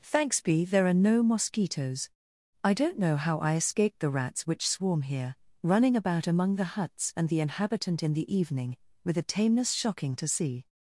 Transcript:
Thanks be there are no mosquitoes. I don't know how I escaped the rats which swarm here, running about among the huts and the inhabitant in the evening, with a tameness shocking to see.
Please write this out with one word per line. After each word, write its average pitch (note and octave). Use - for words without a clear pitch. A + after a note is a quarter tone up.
Thanks D4
be E3
there F#3
are F3+
no G#3+
mosquitoes. E3+
I G3+
don't D4+
know E3
how D3+
I D#3
escaped G#3
the D3+
rats C3
which D#3+
swarm F3+
here, C3
running A3+
about F3+
among F3+
the G3
huts -
and E3
the D#3+
inhabitant F3
in D#3
the D#3
evening, C3
with D#3+
a E3+
tameness A3+
shocking D3
to D#3
see. C3